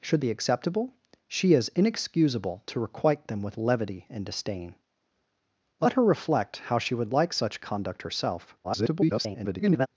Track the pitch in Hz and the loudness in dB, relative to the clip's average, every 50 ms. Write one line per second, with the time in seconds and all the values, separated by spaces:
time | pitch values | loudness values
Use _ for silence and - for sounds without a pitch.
0 | - - - 156 139 117 107 - - - 123 - - 170 175 214 240 262 _ _ | 0 0 0 2 2 -2 -2 -2 0 0 0 2 0 -2 -2 -2 -4 -4 _ _
1 | _ _ - _ _ _ - - - 185 165 127 110 - _ 175 190 226 214 - | _ _ -20 _ _ _ -4 0 6 6 6 6 4 0 _ 2 2 2 2 -2
2 | - - _ 165 160 147 123 113 95 92 87 101 _ - - 131 113 - - - | -8 -4 _ 2 2 2 2 -2 -4 -4 -6 -8 _ -8 -4 -4 -4 -4 -4 0
3 | - 156 147 147 _ - 113 101 101 101 - 113 110 120 123 113 110 101 98 90 | 2 2 2 2 _ -8 -6 -6 -6 -6 -6 -2 0 0 0 0 0 -6 -8 -12
4 | - _ 127 107 98 95 - - - 107 101 92 87 87 87 _ _ _ _ _ | -14 _ -10 -8 -8 -8 -8 -8 -6 -6 -8 -6 -10 -12 -14 _ _ _ _ _
5 | _ _ _ _ _ _ _ _ _ _ _ _ _ _ _ _ - 240 - 262 | _ _ _ _ _ _ _ _ _ _ _ _ _ _ _ _ 0 2 4 4
6 | 240 214 165 - - - 156 120 101 - - - - - 123 117 - - 127 117 | 4 4 4 4 2 0 0 0 0 -2 -8 -16 -4 0 0 0 0 0 -2 -2
7 | 117 104 127 143 170 175 - - 123 107 - - - - 107 101 98 92 90 - | -2 0 2 0 0 0 0 -2 -2 -4 -4 -8 -8 -6 -6 -4 -4 -6 -8 -8
8 | - - - - - 120 90 87 - - - _ _ 92 95 95 107 123 156 170 | -10 -8 -6 -4 -4 -4 -4 -6 -10 -16 -20 _ _ -6 -2 0 0 0 2 2
9 | 151 165 175 110 - 107 98 - 101 101 90 87 - 208 170 120 131 - _ | 2 2 2 0 -2 -4 -6 -4 -4 -4 -2 0 2 2 4 2 2 -2 _